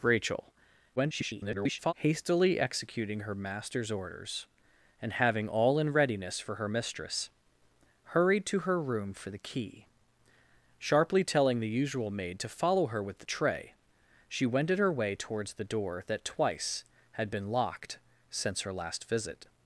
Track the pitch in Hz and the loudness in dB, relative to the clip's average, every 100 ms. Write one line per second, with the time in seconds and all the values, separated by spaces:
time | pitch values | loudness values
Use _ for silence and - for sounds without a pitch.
0 | 123 113 - - - _ _ _ _ - | 4 4 2 -4 -6 _ _ _ _ 0
1 | 147 - - - 101 98 101 - 170 - | 0 0 -6 -4 -4 0 -2 0 -2 2
2 | 151 - - 175 185 175 127 - - - | 2 2 2 4 4 4 0 -2 -6 -4
3 | 104 107 104 101 98 101 - 127 110 104 | -4 -4 -4 -4 -4 -6 -6 -6 -2 -4
4 | 90 - 95 - - _ _ _ _ _ | -4 -10 -10 -10 -12 _ _ _ _ _
5 | 113 - 120 110 107 110 120 147 151 147 | -6 2 2 4 0 4 4 4 2 4
6 | 135 101 90 - - 101 104 113 - - | 2 0 -4 -8 -6 -4 -2 -2 -4 -8
7 | - - - _ _ _ _ _ _ _ | -6 -6 -8 _ _ _ _ _ _ _
8 | - 170 180 202 190 196 165 180 139 113 | -2 2 4 4 2 -2 0 0 0 -2
9 | 98 95 101 98 - 135 104 - _ _ | -4 -8 -10 -10 -6 -6 -6 -10 _ _
10 | _ _ _ _ _ _ _ _ - 147 | _ _ _ _ _ _ _ _ 2 4
11 | 160 190 180 151 135 120 110 113 139 135 | 6 2 4 4 6 4 2 2 0 0
12 | 107 101 90 95 113 - 170 190 143 110 | -2 -2 -4 -6 -8 0 2 4 2 0
13 | 101 98 - - 147 87 - _ _ _ | -4 -8 -8 0 0 0 -8 _ _ _
14 | _ _ _ - 131 127 160 185 202 139 | _ _ _ 0 2 4 2 4 4 4
15 | 104 101 - 110 101 - 101 110 98 87 | 0 -2 -4 -4 -4 -8 -2 -2 -2 -4
16 | - 107 - - 139 78 - - - _ | -4 -4 -4 0 0 0 -6 -6 -10 _
17 | _ - 107 104 98 120 104 - - - | _ -6 -2 -2 -2 0 0 -4 -14 -16
18 | _ _ _ - 107 98 101 92 82 - | _ _ _ -4 -4 -2 -6 -6 -6 -8
19 | - 113 92 - - _ | -2 -2 -2 -10 -18 _